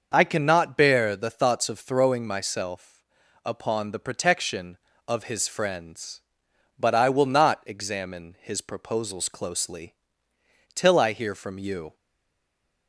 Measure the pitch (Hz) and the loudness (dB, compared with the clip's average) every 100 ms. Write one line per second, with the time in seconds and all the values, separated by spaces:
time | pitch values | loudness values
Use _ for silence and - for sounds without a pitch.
0 | _ 143 180 160 143 135 131 131 143 127 | _ 2 2 2 4 2 2 2 4 4
1 | 107 98 113 - 127 117 - 107 - 127 | 2 -2 -8 0 0 2 -4 -6 -4 2
2 | 131 123 113 98 - 113 92 90 _ _ | 2 2 -4 -6 -6 -6 -6 -10 _ _
3 | _ _ _ _ - 117 - 107 104 101 | _ _ _ _ -10 -6 -2 -2 -4 -8
4 | - 123 175 180 - 104 87 90 _ _ | -8 0 0 2 -2 -6 -8 -18 _ _
5 | - 120 - 107 - - 104 92 82 - | -6 -6 -4 -6 -4 -2 -4 -4 -12 -16
6 | - - _ _ _ _ _ _ 117 113 | -16 -16 _ _ _ _ _ _ 2 4
7 | 131 135 135 139 151 107 - 101 101 101 | 4 4 4 6 4 2 -6 -12 -6 -6
8 | 92 90 85 87 - 101 - 101 - 113 | -6 -10 -16 -20 -10 -10 -8 -14 -4 -4
9 | 107 92 - - 95 87 - 85 82 _ | -4 -8 -8 -6 -6 -6 -6 -8 -16 _
10 | _ _ _ _ _ _ _ - 185 175 | _ _ _ _ _ _ _ 2 6 6
11 | 113 107 110 95 101 95 98 92 78 _ | 4 0 -6 -6 -10 -8 -6 -6 -8 _
12 | _ _ _ _ _ _ _ _ | _ _ _ _ _ _ _ _